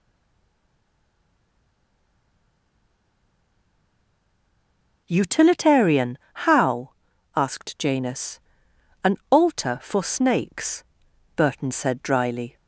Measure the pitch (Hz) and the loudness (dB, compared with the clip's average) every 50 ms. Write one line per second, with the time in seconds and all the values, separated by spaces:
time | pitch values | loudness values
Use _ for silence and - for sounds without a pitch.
0 | _ _ _ _ _ _ _ _ _ _ _ _ _ _ _ _ _ _ _ _ | _ _ _ _ _ _ _ _ _ _ _ _ _ _ _ _ _ _ _ _
1 | _ _ _ _ _ _ _ _ _ _ _ _ _ _ _ _ _ _ _ _ | _ _ _ _ _ _ _ _ _ _ _ _ _ _ _ _ _ _ _ _
2 | _ _ _ _ _ _ _ _ _ _ _ _ _ _ _ _ _ _ _ _ | _ _ _ _ _ _ _ _ _ _ _ _ _ _ _ _ _ _ _ _
3 | _ _ _ _ _ _ _ _ _ _ _ _ _ _ _ _ _ _ _ _ | _ _ _ _ _ _ _ _ _ _ _ _ _ _ _ _ _ _ _ _
4 | _ _ _ _ _ _ _ _ _ _ _ _ _ _ _ _ _ _ _ _ | _ _ _ _ _ _ _ _ _ _ _ _ _ _ _ _ _ _ _ _
5 | _ _ 170 185 202 - - - 320 339 349 - - 320 294 262 220 170 151 135 | _ _ 0 0 0 0 2 4 4 4 4 2 2 4 4 4 4 4 2 2
6 | 123 123 123 - _ _ _ - - 330 320 262 185 139 120 123 - - _ _ | 0 -2 -6 -12 _ _ _ -6 0 2 4 4 4 2 -2 -4 -8 -14 _ _
7 | _ _ _ _ _ _ _ 156 139 131 - - - - - - - 147 135 131 | _ _ _ _ _ _ _ -4 -2 -2 -4 -14 -16 -18 -12 -6 -4 -2 -2 -2
8 | 127 123 135 - - - - _ _ _ _ _ _ _ _ _ _ _ _ _ | -4 -6 -8 -10 -12 -14 -16 _ _ _ _ _ _ _ _ _ _ _ _ _
9 | - 190 - - _ _ - - 349 339 - - - 135 123 135 - - - 202 | -2 -2 -2 -2 _ _ 4 4 4 2 0 -4 -6 -6 -6 -6 -8 -4 -4 -4
10 | 175 - - - 254 262 233 147 - - _ - - - - - _ _ _ _ | -4 -4 -4 -2 0 0 0 0 -4 -6 _ -12 -10 -10 -10 -12 _ _ _ _
11 | _ _ _ _ _ _ _ - 156 139 - _ 147 131 123 - - 135 127 123 | _ _ _ _ _ _ _ 0 0 0 0 _ -8 -8 -8 -4 -4 -4 -4 -4
12 | - - 139 127 123 123 120 123 120 120 _ _ _ | -4 -2 0 0 0 -2 -4 -6 -10 -10 _ _ _